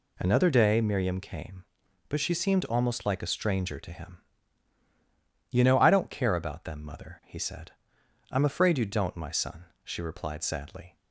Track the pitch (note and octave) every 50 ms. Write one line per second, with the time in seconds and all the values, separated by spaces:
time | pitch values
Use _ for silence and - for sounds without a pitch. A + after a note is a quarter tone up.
0 | _ _ _ - - F#2 G#2 C3+ F3+ F3 C3 B2+ A2 G#2 G#2+ A#2 A2+ G#2+ G2+ G2
1 | F#2 F#2 F2+ F#2+ - - - D#2+ - - F#2 F#2 - _ _ _ _ _ _ _
2 | _ _ - D3+ - - E3+ - - G3 F#3+ F#3+ - - A#2 A#2+ B2 B2 A#2 -
3 | - G#2 F#2+ - - - - - - G#2+ F#2+ F#2+ F#2 - D2 C#2 - - E2+ -
4 | E2 E2+ F2 - _ _ _ _ _ _ _ _ _ _ _ _ _ _ _ _
5 | _ _ _ _ _ _ _ _ _ _ - A#2+ B2 B2+ C3 A#2+ G#2+ D3+ F#3+ G3
6 | - - - - C3 A2+ F#2 E2+ E2 D#2 D2 D#2 _ E2+ D#2 D2 D2+ D2+ D2+ -
7 | - - F2+ - _ _ - E2+ - - - D2+ D#2 - - _ _ _ _ _
8 | _ _ _ _ _ _ - C3 D3 C#3+ - - F#3 F3+ E3 C3+ A2+ G2+ - A2
9 | G2 F2+ - E2+ E2 C#2+ - - - C#2 - E2 F2 _ _ _ _ - - -
10 | E2+ D#2+ D#2+ - - D#2 D#2 D#2 - - D#2+ C#2+ D2 C#2+ - E2 E2 F2 _ _
11 | _ _